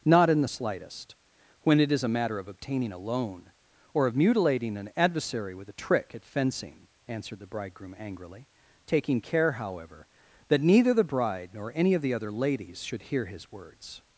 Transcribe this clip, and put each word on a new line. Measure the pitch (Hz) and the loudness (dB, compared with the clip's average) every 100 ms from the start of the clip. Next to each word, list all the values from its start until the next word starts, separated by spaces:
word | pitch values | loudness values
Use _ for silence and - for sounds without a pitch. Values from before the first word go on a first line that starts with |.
Not | 156 170 165 | 8 6 8
in | 151 | 4
the | |
slightest, | 135 - 117 92 85 - - - _ _ _ _ | 0 -4 -6 -6 -10 -16 -18 -20 _ _ _ _
when | - 151 | 4 4
it | 147 | 4
is | 143 | 2
a | 120 | 0
matter | 120 117 107 | -2 -2 -4
of | 95 | -10
obtaining | 95 - 135 117 | -14 -6 -4 -4
a | 90 | -6
loan, | 101 127 113 90 87 _ _ _ _ | -4 -4 -4 -8 -18 _ _ _ _
or | 156 131 | 0 2
of | |
mutilating | 120 180 233 165 127 117 101 | 4 4 4 2 0 -2 -6
an | 101 | -8
adversary | - 175 160 - 120 98 | 0 0 0 -6 -6 -6
with | 92 101 | -10 -14
a | - | -14
trick | - 170 - | 0 0 0
at | 117 | -16
fencing," | - 147 131 - 85 73 - _ - | -6 0 0 -2 -12 -16 -20 _ -12
answered | 113 - 101 | -10 -10 -14
the | 98 | -10
bridegroom | 107 98 92 95 98 | -10 -10 -12 -16 -12
angrily, | 107 92 87 98 139 _ _ _ - | -12 -12 -14 -18 -20 _ _ _ -2
taking | 151 - 123 | 0 2 -2
care, | - 165 160 | 0 2 2
however, | 113 104 90 82 78 - _ _ _ _ | 0 -8 -8 -14 -20 -20 _ _ _ _
that | 143 | 2
neither | 156 214 247 | 6 6 6
the | 226 | 2
bride | 175 131 117 92 90 | 2 0 0 -2 -10
nor | 104 107 | -10 -8
any | 135 185 | 0 2
of | 185 | 2
the | 139 | 0
other | 120 107 | -2 -4
ladies | 107 139 131 90 90 | -2 -2 -2 -6 -12
should | - 113 | -10 -10
hear | - 139 | -4 -4
his | 92 92 - | -4 -10 -16
words. | 104 82 - - - _ | -18 -18 -18 -20 -20 _